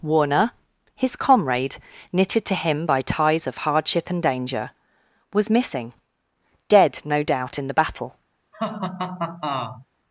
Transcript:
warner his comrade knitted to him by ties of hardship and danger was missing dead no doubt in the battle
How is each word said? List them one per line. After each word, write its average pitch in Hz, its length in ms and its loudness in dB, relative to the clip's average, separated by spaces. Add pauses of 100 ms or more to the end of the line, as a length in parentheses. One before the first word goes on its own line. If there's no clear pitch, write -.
warner 156 520 2 (420)
his - 200 -2
comrade 135 640 0 (340)
knitted 190 340 0
to 196 100 -2
him 160 320 -2
by 139 160 2
ties 156 460 0
of 127 120 -8
hardship 156 500 0
and 175 140 -2
danger 127 480 -2 (640)
was 202 160 0
missing 151 460 0 (720)
dead 185 340 6
no 151 200 0
doubt 127 360 -2
in 139 120 -4
the 139 120 2
battle - 360 -4 (1900)